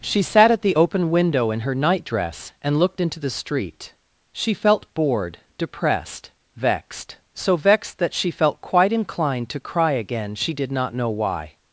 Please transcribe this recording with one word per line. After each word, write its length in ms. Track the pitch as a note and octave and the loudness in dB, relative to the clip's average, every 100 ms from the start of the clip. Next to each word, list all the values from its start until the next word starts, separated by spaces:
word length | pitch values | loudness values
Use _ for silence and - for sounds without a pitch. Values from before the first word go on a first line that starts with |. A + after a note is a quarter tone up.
She 220 | - G#3 | 0 -2
sat 280 | - G#3+ A3+ | 4 6 6
at 120 | A3+ | 6
the 120 | G3+ | 2
open 380 | D#3 E3+ F#3 E3 | 4 4 2 2
window 400 | E3+ F3 C#3+ A2+ | 2 2 2 0
in 100 | A2 | 0
her 140 | B2 | -2
nightdress 760 | C3 D3+ F#3+ - A2 E2+ - - _ | 0 0 0 0 -2 -2 -6 -18 _
and 160 | C#3+ D3 | -2 2
looked 220 | F3+ - | 2 0
into 180 | E3+ - | -4 -2
the 100 | C#3+ | -6
street. 640 | - - C#3+ F#2 _ - _ _ _ _ | -6 -4 -4 -4 _ -20 _ _ _ _
She 220 | - - | -6 -4
felt 400 | G#3 G#3+ G#3+ - | 2 4 4 2
bored, 440 | - D3+ A#2 F2 - _ - | -2 0 0 -2 -8 _ -10
depressed, 760 | E3+ - D#3+ G2 E2 - - _ _ | -10 -4 -2 -2 -4 -16 -20 _ _
vexed... 640 | - B2 F#2 _ - - - _ | -4 -2 -2 _ -18 -18 -20 _
so 240 | - - F3 | -6 -2 2
vexed 420 | F3+ G#3+ - - | 4 2 0 -4
that 140 | E3+ | -4
she 180 | - F3+ | -2 -6
felt 300 | - D3+ - | 0 0 0
quite 320 | - F3+ G3 | 0 2 2
inclined 560 | A3+ G3 - D3+ B2+ A#2+ | 2 -4 -2 -2 -2 -4
to 80 | C#3 | -8
cry 320 | - F3 D#3+ | -4 0 0
again 440 | C3 G#2 A#2 G#2 | 0 -2 -4 -4
she 180 | G#2 - | -4 -6
did 180 | C#3 C3 | -4 -4
not 240 | C3+ B2+ | -2 -2
know 140 | B2 A#2+ | -2 -2
why. 460 | G#2+ G#2 E2+ D2+ _ _ | 0 -2 -2 -8 _ _